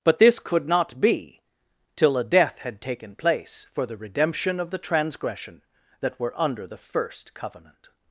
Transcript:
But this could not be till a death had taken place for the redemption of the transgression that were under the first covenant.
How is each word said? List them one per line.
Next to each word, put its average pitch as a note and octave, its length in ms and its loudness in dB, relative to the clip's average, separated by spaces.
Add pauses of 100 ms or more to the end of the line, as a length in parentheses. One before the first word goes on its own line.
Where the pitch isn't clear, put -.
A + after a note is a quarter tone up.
But D#3+ 140 4
this A3+ 220 8
could D#3+ 280 -2
not E3+ 320 0
be C3 420 -2 (540)
till C#3+ 220 4
a B2 60 -2
death D#3 360 2
had A#2 220 -10
taken A2+ 340 -10
place C#3+ 560 -2
for C3+ 140 -2
the A2 120 -12
redemption D#3 600 -2
of F3 120 -6
the F3+ 80 -8
transgression D3 840 -4 (380)
that B2+ 200 -6
were A#2+ 160 -4
under B2+ 300 -4
the G#2 120 -14
first - 580 -6
covenant. E2+ 540 -14 (200)